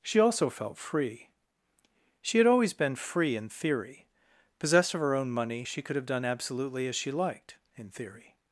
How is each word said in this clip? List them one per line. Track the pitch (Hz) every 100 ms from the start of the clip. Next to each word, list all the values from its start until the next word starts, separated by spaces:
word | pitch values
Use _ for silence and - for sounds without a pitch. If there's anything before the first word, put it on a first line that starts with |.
She | - 214
also | 226 226 139
felt | - 107 -
free. | - 156 127 117 - _ _ _ _ _ _ _ _ _
She | - 226
had | 233
always | 247 220
been | - 143
free | 131 - 175 156
in | 113 110
theory; | - 160 131 107 139 _ _ _ _ _ _
possessed | 151 170 175
of | 170
her | 147
own | 135 131
money | 120 117 117
she | 123 -
could | - 143
have | 131
done | 127
absolutely | 123 120 - 127 135 131 127
as | 117
she | 139
liked, | 143 185 117 - - _ -
in | 104
theory. | - 107 107 _ _ _